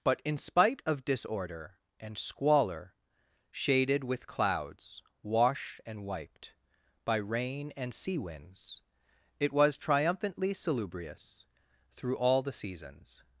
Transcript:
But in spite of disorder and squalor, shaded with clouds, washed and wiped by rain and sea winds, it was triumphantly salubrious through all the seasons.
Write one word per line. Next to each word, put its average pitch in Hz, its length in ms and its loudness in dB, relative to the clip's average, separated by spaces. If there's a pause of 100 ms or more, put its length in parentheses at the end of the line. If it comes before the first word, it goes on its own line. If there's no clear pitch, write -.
But 131 220 2
in 151 120 0
spite 220 480 2
of 147 200 0
disorder 95 720 -4 (220)
and 107 180 -10
squalor, 107 800 2 (560)
shaded 135 520 2
with 127 240 -4
clouds, 87 760 -2 (180)
washed 113 640 2
and 107 200 -8
wiped 90 480 -8 (520)
by 113 120 2
rain 127 580 -2
and 123 180 -6
sea - 240 -2
winds, 85 640 -6 (580)
it 143 140 0
was 147 240 6
triumphantly 185 760 0
salubrious 92 920 -4 (460)
through 127 260 -4
all 127 240 4
the 131 100 -4
seasons. 78 720 -10 (160)